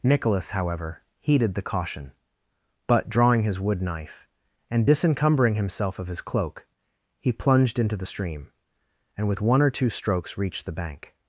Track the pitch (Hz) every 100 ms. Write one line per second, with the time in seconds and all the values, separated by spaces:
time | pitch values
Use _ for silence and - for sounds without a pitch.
0 | 123 139 117 98 - 101 87 85 80 80
1 | _ _ - 147 110 92 - 95 85 78
2 | 67 _ _ _ _ _ _ _ - 117
3 | - 117 120 117 107 95 101 95 90 80
4 | 80 - _ _ _ _ _ 117 110 151
5 | 170 143 151 147 120 107 98 - 98 -
6 | 90 87 - 113 80 - _ _ _ _
7 | _ _ 131 - - 131 127 - 107 101
8 | 92 - 92 76 71 _ _ _ _ _
9 | _ - 104 98 107 131 143 - 123 -
10 | - 92 - - 98 - - 82 82 71
11 | - _